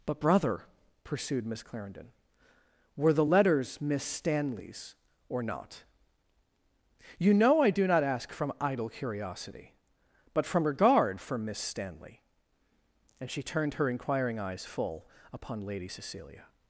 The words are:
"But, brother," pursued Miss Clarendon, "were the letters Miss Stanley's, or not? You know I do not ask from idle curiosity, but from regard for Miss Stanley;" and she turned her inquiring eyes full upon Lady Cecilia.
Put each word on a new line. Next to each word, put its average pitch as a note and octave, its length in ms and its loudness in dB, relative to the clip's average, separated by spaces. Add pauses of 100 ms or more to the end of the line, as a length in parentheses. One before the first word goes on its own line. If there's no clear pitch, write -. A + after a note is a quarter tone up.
"But, D3 140 -4
brother," D3+ 440 2 (400)
pursued B2+ 420 -4
Miss A2+ 180 -6
Clarendon, G2+ 480 -12 (840)
"were D#3 180 6
the D3+ 120 6
letters D#3+ 580 4
Miss D3 220 0
Stanley's, C3 920 -4 (340)
or B2 140 -4
not? - 400 -8 (1300)
You G3 160 6
know B3+ 280 6
I A#3 80 6
do F#3+ 180 2
not E3 160 4
ask C3 280 -2
from C#3 280 -4
idle C3 300 -2
curiosity, - 840 -8 (600)
but D3+ 120 2
from E3 200 0
regard D3+ 540 4
for - 180 -6
Miss A2 220 -6
Stanley;" E2+ 640 -10 (1000)
and B2+ 120 -10
she C#3+ 100 -6
turned D3+ 340 -4
her C#3 140 0
inquiring B2 500 -2
eyes F#2+ 260 -6
full E2+ 420 -6 (260)
upon G#2+ 320 -10
Lady G2 220 -6
Cecilia. E2+ 600 -14 (240)